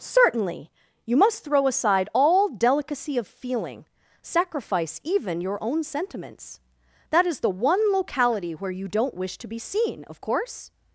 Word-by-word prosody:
"Certainly. 215 - +2 0.3
You 240 +1 0
must 435 - +4
throw 285 -2 +3
aside 200 -7 +2
all 340 - +5
delicacy 280 +2 0
of 235 -5 -1
feeling, 250 +3 -6 0.4
sacrifice 280 - -2
even 215 - -1
your 195 +3 -3
own 295 +9 -1
sentiments. 310 +5 -8 0.5
That 350 +3 +5
is 335 -7 -2
the - - +1
one 260 - +2
locality 245 - 0
where 190 +3 -6
you 190 +1 -7
don't 230 +6 0
wish 185 0 -6
to - - -12
be 225 +2 -7
seen, 430 - -2
of - - -16
course?" 485 +2 -4
255 Hz, 155 wpm, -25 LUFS, 195-330 Hz, 0.5 s, all